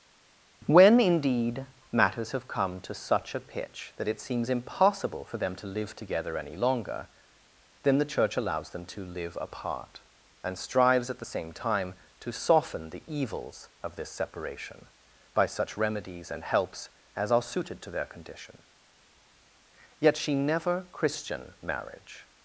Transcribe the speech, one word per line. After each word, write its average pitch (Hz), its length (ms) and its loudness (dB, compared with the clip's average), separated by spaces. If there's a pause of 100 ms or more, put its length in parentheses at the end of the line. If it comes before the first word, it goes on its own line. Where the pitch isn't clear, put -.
(680)
When, 190 340 12
indeed, 131 640 2 (260)
matters 110 400 4
have 131 160 -4
come 92 340 -2
to - 120 -10
such - 420 0
a 131 60 -4
pitch - 560 -12
that 101 100 -2
it 113 140 -2
seems 120 280 -2
impossible 123 760 0
for - 120 -8
them 92 200 -4
to 104 100 -10
live 104 260 -4
together 82 440 -4
any 73 180 -8
longer, 110 520 -2 (760)
then 139 140 6
the 147 80 2
Church 117 320 0
allows 85 320 -2
them 87 160 -8
to 98 180 -10
live 87 380 -6
apart, - 580 -8 (420)
and 92 160 -4
strives 127 520 2
at 123 100 -8
the - 60 -12
same 82 280 -6
time 95 440 -2 (240)
to - 120 -8
soften 147 600 2
the 92 160 -10
evils 92 640 -6 (140)
of 85 120 -8
this 78 160 -8
separation - 760 -8 (480)
by 101 140 6
such - 320 -4
remedies 98 500 -4
and 78 140 -8
helps - 480 -2 (260)
as 104 140 0
are 120 120 4
suited - 380 -6
to 90 100 -12
their 82 140 -4
condition; - 540 -16 (1400)
yet 151 160 6
she 147 200 -2
never 160 560 0
CHRISTIAN - 640 -4 (100)
MARRIAGE. - 640 -8 (180)